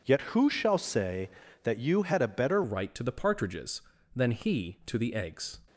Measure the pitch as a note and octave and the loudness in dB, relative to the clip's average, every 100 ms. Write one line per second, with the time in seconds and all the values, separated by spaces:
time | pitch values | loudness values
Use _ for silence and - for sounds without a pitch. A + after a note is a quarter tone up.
0 | - C3+ - A3+ C#4+ - A3 G3 - A2+ | 4 2 4 4 4 4 2 2 0 0
1 | F#2 F#2 F#2+ - - - A#2 A2 C3 G3 | 0 -2 -6 -10 -20 -6 -2 -2 2 2
2 | F#3 G3 A2+ G2 C3 G3 C3+ G2 F#2+ - | 2 2 0 0 0 2 0 -2 -4 -4
3 | A#2 - G3+ G#3 G2 E2+ - - - _ | -6 0 -2 0 -2 -4 -8 -12 -14 _
4 | _ B2 B2 A#2 A3 D#3 F2 - - A2+ | _ 0 0 0 0 -2 -2 -10 -6 -2
5 | A#2 G#2+ E2+ - - - - | -2 -2 -6 -8 -12 -14 -20